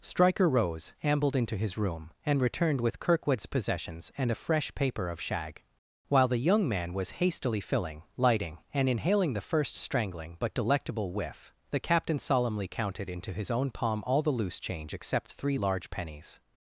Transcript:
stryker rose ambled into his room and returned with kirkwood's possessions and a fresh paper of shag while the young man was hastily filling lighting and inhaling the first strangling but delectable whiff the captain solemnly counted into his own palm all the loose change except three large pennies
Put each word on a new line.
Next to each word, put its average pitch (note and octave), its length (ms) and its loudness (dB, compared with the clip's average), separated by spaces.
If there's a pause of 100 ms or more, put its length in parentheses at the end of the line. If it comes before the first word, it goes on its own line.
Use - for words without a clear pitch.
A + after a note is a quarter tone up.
stryker F3+ 460 4
rose F#2 440 0 (100)
ambled D3 320 2
into A#2+ 200 2
his G2 220 -2
room E2 340 -2 (140)
and C#3+ 160 2
returned C#3+ 400 2
with G3 180 0
kirkwood's D3+ 460 2
possessions F2 720 -2
and B2 140 2
a A2+ 40 2
fresh - 400 -2
paper A2+ 360 -2
of E2+ 100 -6
shag D#2+ 420 -6 (460)
while C3 200 6
the A#2+ 100 0
young E3+ 320 2
man F2 240 -2
was F#2+ 260 -4
hastily B2+ 400 0
filling E2 440 -2 (120)
lighting G#2+ 440 2 (120)
and C3+ 160 2
inhaling D3 460 2
the G2+ 80 -2
first - 340 0
strangling F2 640 -4
but A#2 140 -2
delectable A2 580 0
whiff F2+ 400 -6 (180)
the C#3+ 100 0
captain E3 380 0
solemnly A#2 480 2
counted G2 440 -4
into F2+ 240 -6
his F#2+ 160 -4
own B2+ 220 0
palm A2 340 0
all C3+ 160 2
the D3 100 2
loose A2 260 0
change D#2+ 360 -6
except - 400 -2
three C#3 240 -2
large G2 340 0
pennies D#2 520 -8 (200)